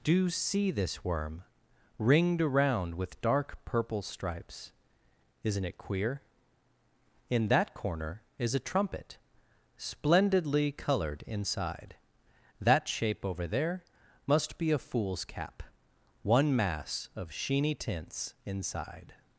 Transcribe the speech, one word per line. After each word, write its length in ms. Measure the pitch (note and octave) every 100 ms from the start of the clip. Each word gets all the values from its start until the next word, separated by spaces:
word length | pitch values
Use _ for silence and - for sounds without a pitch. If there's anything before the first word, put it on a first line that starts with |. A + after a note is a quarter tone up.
Do 280 | - F#3 F3+
see 400 | - - G3+ G3+
this 340 | A#2+ F2+ -
worm, 380 | F#2 E2 D#2 E2 - _ _ _ _ -
ringed 420 | A2 D3+ F3 E3+
around 540 | D#3+ C3 C#3 A2 F2
with 260 | E2+ F#2 -
dark 380 | A2+ C#3 C#3+ -
purple 360 | - A#2 A2+ G#2+
stripes. 720 | - - F#2 E2 - - - _ _ _ _ _ _ _
Isn't 220 | A2 G2+
it 120 | F#2 -
queer? 440 | - F#2+ G#2+ C#3 _ _ _ _ _ _ _ _ _ _ _
In 200 | A#2+ G#2+
that 260 | C3+ G#3
corner 480 | - G2+ D#2+ D#2 G2+ _ -
is 160 | A#2+
a 40 | B2+
trumpet, 600 | - F#3+ G#3 D#2+ - - _ _ _ _ _ _
splendidly 960 | - - D3 F3 G3+ F#3 D#3 D3 D3
colored 520 | - - B2+ D#2 D2 -
inside. 680 | G#2+ G2 - F2 - - - _ _ _ _ _ _
That 280 | G#2+ B2+ -
shape 360 | - A2 G#2
over 220 | G2 F2
there 380 | E2+ A2 D#3+ F3+ _ _ - _
must 320 | - D3+ - -
be 140 | D#3+
a 80 | D3+
fool's 440 | - B2 G2 F#2
cap, 380 | - - E2 - - _ _ _ _ _
one 320 | G2+ A#2+ D3+
mass 540 | B2+ G2 D#2 - - -
of 140 | - F2
sheeny 480 | - - C#3 D3 D3
tints 560 | - F2 D#2 - - - -
inside. 680 | G2 F#2 E2 D#2 E2+ E2+ - _